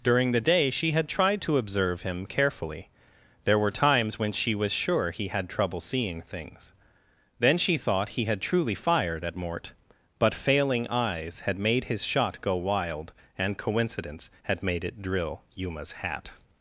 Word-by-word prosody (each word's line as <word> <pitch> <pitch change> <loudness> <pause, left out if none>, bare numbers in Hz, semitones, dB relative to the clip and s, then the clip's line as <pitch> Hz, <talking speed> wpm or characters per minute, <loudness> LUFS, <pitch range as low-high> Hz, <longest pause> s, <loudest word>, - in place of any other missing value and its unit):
During 125 +1 +4
the 120 -1 +3
day 145 +1 +4
she 165 +4 +1
had 160 -1 +1
tried 195 +3 +3
to 155 -5 +1
observe 95 -6 -1
him 90 0 -5
carefully. 100 - -1 0.6
There 105 +1 +5
were 105 +6 +1
times 115 -8 +4
when 110 -2 -1
she 115 +1 +1
was 105 -1 -1
sure 105 - +1
he 95 +4 -5
had 95 0 -3
trouble - - -2
seeing 110 -11 -2
things. - - -12 0.7
Then 155 - +6
she 175 -1 +5
thought 100 -1 -1
he 115 - +1
had 105 -3 -1
truly 180 - +1
fired 85 - 0
at 85 - -5
Mort, 85 -2 -7 0.4
but - - +3
failing 135 -3 +2
eyes 90 -9 -2
had 95 -1 -2
made 115 +5 +2
his 110 -5 -2
shot - - +1
go - - 0
wild 85 -4 -3 0.2
and 95 +1 -1
coincidence 110 -8 -3
had 85 - -2
made 90 -3 -1
it 105 -5 -7
drill 95 -2 -3
Yuma's 85 -5 -4
hat. - - -6
105 Hz, 175 wpm, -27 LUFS, 90-125 Hz, 0.7 s, Then